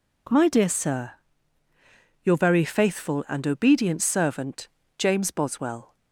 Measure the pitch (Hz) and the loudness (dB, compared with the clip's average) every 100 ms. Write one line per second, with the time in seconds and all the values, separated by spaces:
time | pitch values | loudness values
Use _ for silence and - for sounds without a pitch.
0 | _ _ - 262 339 240 190 - 156 131 | _ _ 0 2 4 4 2 0 -4 -4
1 | 120 - _ _ _ _ _ _ _ _ | -8 -16 _ _ _ _ _ _ _ _
2 | _ _ - 170 180 175 160 - 208 - | _ _ 0 2 4 2 2 0 0 -2
3 | - 143 - 143 143 143 240 294 196 156 | -6 -6 -4 -4 -4 0 4 4 2 -2
4 | - 196 156 139 135 - - _ _ - | -2 0 -2 -2 -10 -10 -18 _ _ -2
5 | 196 196 190 - 139 - 127 117 - _ | 0 0 -2 -4 -4 -4 -8 -8 -14 _
6 | _ | _